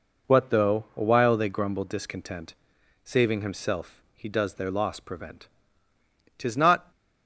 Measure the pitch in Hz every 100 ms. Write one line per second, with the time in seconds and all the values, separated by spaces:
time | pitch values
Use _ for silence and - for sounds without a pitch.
0 | _ _ _ 131 127 110 104 107 - -
1 | 107 120 120 113 107 98 101 98 92 101
2 | - 95 - 90 80 - _ _ _ _
3 | - 127 117 110 104 92 - 90 - _
4 | _ _ 110 107 101 - 95 95 104 -
5 | - 85 78 - - _ _ _ _ _
6 | _ _ _ _ 123 113 160 175 _ _
7 | _ _